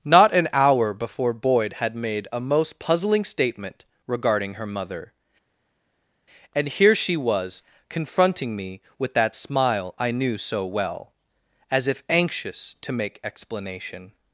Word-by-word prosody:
Not 170 Hz, +7 st, +8 dB
an 175 Hz, -3 st, +4 dB
hour 135 Hz, -6 st, +4 dB
before 115 Hz, +3 st, -3 dB
Boyd 115 Hz, -2 st, +1 dB
had 115 Hz, -1 st, -3 dB
made 110 Hz, -3 st, -4 dB
a 120 Hz, -, -3 dB
most 145 Hz, +5 st, 0 dB
puzzling 205 Hz, +6 st, +1 dB
statement 105 Hz, -, -2 dB, 0.2 s
regarding 105 Hz, -5 st, -1 dB
her 110 Hz, +2 st, -8 dB
mother, 100 Hz, -3 st, -8 dB, 1.4 s
and 145 Hz, 0 st, 0 dB
here 200 Hz, +10 st, +6 dB
she 180 Hz, -2 st, +3 dB
was, 95 Hz, -, -2 dB, 0.3 s
confronting 165 Hz, -, 0 dB
me 95 Hz, -1 st, -10 dB, 0.2 s
with 130 Hz, -1 st, -4 dB
that 110 Hz, -1 st, +3 dB
smile 125 Hz, -10 st, +2 dB
I 120 Hz, -1 st, 0 dB
knew 125 Hz, -1 st, -1 dB
so 95 Hz, -1 st, 0 dB
well, 90 Hz, -, -5 dB, 0.6 s
as 130 Hz, 0 st, +2 dB
if 135 Hz, 0 st, -1 dB
anxious 170 Hz, -2 st, 0 dB
to -, -, -4 dB
make 105 Hz, -5 st, -5 dB
explanation. 95 Hz, -2 st, -8 dB
120 Hz, 140 wpm, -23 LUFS, 105-145 Hz, 1.4 s, Not